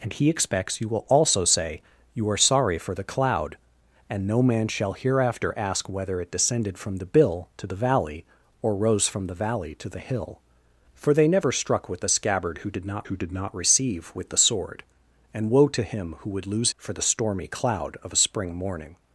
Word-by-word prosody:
And 110 -4 -8
he 145 +8 +2
expects 100 - -1
you 110 - -4
will 110 - -3
also 135 - +5
say, - - +3 0.3
you 105 -2 -3
are 105 - -1
sorry 130 -3 +5
for 95 +3 -7
the 100 - -7
cloud, 130 +3 -2 0.5
and 100 -1 -5
no 110 +4 +2
man 115 -4 +2
shall 100 -3 -3
hereafter 130 -1 -1
ask 100 -4 -2
whether 95 -2 -5
it 85 - -9
descended 100 +1 0
from 95 -1 -8
the 95 - -9
bill 90 - +3
to 105 - -10
the 95 - -8
valley, 95 - -1 0.4
or 110 -2 0
rose 105 +1 +3
from 95 -3 -6
the 90 - -10
valley 105 -6 -5
to - - -12
the - - -12
hill; - - -8 0.5
for 145 - +2
they 155 +1 +5
never 195 +4 +3
struck - - -1
with - - -9
the - - -3
scabbard - - +1
who 105 - -8
did 100 - -8
not 100 +1 -8
who 95 - -8
did 90 -2 -7
not 95 +1 -8
receive 90 0 +3
with - - -10
the - - -4
sword, - - +4 0.5
and 110 0 -3
woe 140 +3 +7
to 120 - -2
him 85 -9 -8
who 105 - -8
would 95 -1 -7
lose 115 +4 +1
for - - -10
the - - -9
stormy 100 -8 +1
cloud - - -4
of - - -13
a - - +7
spring 85 -1 -2
morning.' 90 -4 -9
105 Hz, 215 wpm, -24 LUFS, 95-120 Hz, 0.5 s, woe